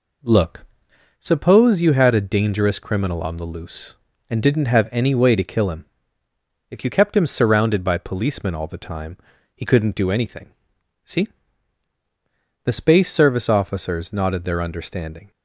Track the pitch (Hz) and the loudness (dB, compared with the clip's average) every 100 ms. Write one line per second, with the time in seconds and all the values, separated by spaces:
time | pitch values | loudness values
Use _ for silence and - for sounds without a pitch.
0 | _ _ 123 107 82 - - _ _ _ | _ _ 2 2 2 -6 -20 _ _ _
1 | _ _ - 160 - 202 240 185 165 135 | _ _ -2 0 6 6 6 4 2 4
2 | 127 113 98 104 107 101 104 104 - 104 | 4 4 0 0 0 0 0 -2 -4 -4
3 | 95 85 85 82 85 82 82 - - _ | -2 -4 -6 -6 -8 -10 -12 -16 -18 _
4 | _ _ _ 113 139 147 131 120 104 120 | _ _ _ 0 0 0 2 2 2 -2
5 | 135 131 127 107 92 - 98 85 - _ | 0 2 2 2 0 -2 -2 -4 -14 _
6 | _ _ _ _ _ _ _ 117 123 - | _ _ _ _ _ _ _ -8 -4 0
7 | 202 208 165 - 113 107 113 104 92 87 | 0 2 -2 0 2 4 2 0 -2 -4
8 | - 92 120 - 98 80 80 87 - 80 | -4 -4 -4 -4 -6 -6 -8 -10 -10 -10
9 | 78 - _ _ _ _ 110 123 107 - | -10 -14 _ _ _ _ 0 2 2 -2
10 | 92 107 113 - - _ _ _ _ _ | -2 -2 -4 -10 -20 _ _ _ _ _
11 | - - 214 _ _ _ _ _ _ _ | -8 -6 -6 _ _ _ _ _ _ _
12 | _ _ _ _ _ _ - - - 170 | _ _ _ _ _ _ -6 -2 4 4
13 | 185 - 147 123 - 104 95 98 - 85 | 2 2 2 2 0 0 0 -6 -6 -6
14 | 82 101 95 90 90 85 85 82 - 92 | -6 -4 -2 -2 -4 -4 -4 -8 -10 -10
15 | 80 80 101 _ | -10 -12 -20 _